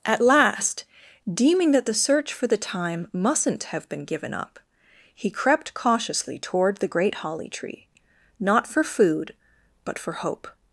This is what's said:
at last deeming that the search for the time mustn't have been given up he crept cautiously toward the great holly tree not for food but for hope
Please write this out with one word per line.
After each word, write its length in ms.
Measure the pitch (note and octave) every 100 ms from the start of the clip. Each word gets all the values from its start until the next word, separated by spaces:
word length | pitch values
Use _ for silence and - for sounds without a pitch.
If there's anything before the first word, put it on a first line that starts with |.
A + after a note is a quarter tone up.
at 160 | - A3
last 640 | A#3+ D4 A#3 - - - - _ - _ -
deeming 400 | F3 C4 F4+ E4
that 140 | C#4
the 80 | A#3+
search 400 | A3 - D4 D4
for 140 | - A#3+
the 100 | G#3+
time 500 | - F#3 F3 E3+ F3
mustn't 520 | F3+ G3+ D4+ C4+ -
have 220 | - D#3+ -
been 180 | D3
given 280 | C#3+ D#3 C3
up 260 | - - - _ _ _ _ _
he 160 | _ G3
crept 440 | - C4 D#4 -
cautiously 640 | - B3 A3+ - - - -
toward 380 | - F#3 F#3 G3
the 100 | F#3+
great 280 | E3+ F#3+
holly 340 | - D#3 D#3+ -
tree 380 | - - - _ _ _ _ _ _
not 280 | F#3 A3+ -
for 160 | D#4
food 500 | D#4 - F#3 D#3 D#3 - _ _ _ _
but 160 | - -
for 140 | -
hope 340 | - E3 - - _ _